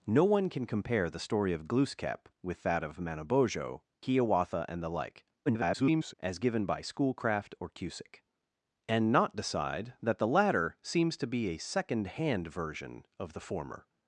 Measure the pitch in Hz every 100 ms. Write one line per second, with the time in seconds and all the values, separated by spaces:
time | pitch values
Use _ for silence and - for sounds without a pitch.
0 | - 117 190 208 190 147 120 110 95 117
1 | 85 85 - 110 98 82 80 120 139 -
2 | 73 - - _ 90 87 95 85 78 78
3 | 85 78 78 135 117 85 65 65 _ _
4 | - 131 117 92 90 87 - 87 82 82
5 | 65 - _ _ 147 110 113 - 135 160
6 | - - 92 87 123 113 98 78 - -
7 | 139 131 117 104 - - 87 - 87 -
8 | - - _ _ _ _ _ _ - 113
9 | 110 139 208 101 - 85 71 73 120 -
10 | 113 107 110 165 208 110 82 - - 175
11 | 165 - 123 120 104 80 - 190 - 117
12 | 95 - 160 104 80 90 80 76 65 60
13 | - - 87 - - 92 69 60 _ _